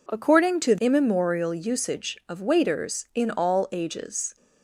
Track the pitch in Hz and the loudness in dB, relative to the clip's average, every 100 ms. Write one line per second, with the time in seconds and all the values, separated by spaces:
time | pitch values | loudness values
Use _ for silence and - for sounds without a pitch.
0 | - 220 - 320 359 349 262 196 240 285 | -8 -4 6 6 6 0 2 2 4 2
1 | 262 185 175 175 170 170 190 247 - 139 | 2 2 0 0 -2 -4 -4 -4 -4 -6
2 | - - - 170 202 339 220 151 - - | -8 -12 -12 -8 0 2 2 0 -4 -8
3 | - - 233 - 175 185 190 180 165 - | -6 -4 -2 0 0 0 0 -4 -6 -6
4 | - - - - _ _ | -8 -8 -8 -12 _ _